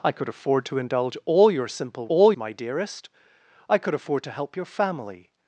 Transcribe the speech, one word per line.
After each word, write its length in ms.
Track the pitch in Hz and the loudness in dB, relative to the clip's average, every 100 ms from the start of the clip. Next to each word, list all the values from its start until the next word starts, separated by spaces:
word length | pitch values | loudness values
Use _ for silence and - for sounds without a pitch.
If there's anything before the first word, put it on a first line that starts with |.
I 80 | - | 0
could 180 | - 135 | -2 -8
afford 360 | - 143 135 | -6 0 0
to 120 | 127 131 | 0 -6
indulge 400 | 123 127 127 - | -2 -2 -2 -6
all 260 | - 170 214 | 0 6 6
your 160 | 156 120 | 4 -4
simple 400 | - 127 117 113 | -8 -10 -10 -2
all, 260 | 160 208 175 | 6 6 4
my 160 | 110 | -6
dearest! 560 | 107 117 143 202 - - _ _ _ _ _ - | -8 -6 -6 -8 -12 -20 _ _ _ _ _ 0
I 100 | 214 | 0
could 160 | 196 | 0
afford 280 | 147 - 139 | -4 -2 -4
to 60 | 143 | -4
help 260 | 120 143 - | -10 -10 -10
your 80 | |
family 640 | 175 - 196 156 104 90 90 _ | -10 -2 -2 -2 -12 -16 _ _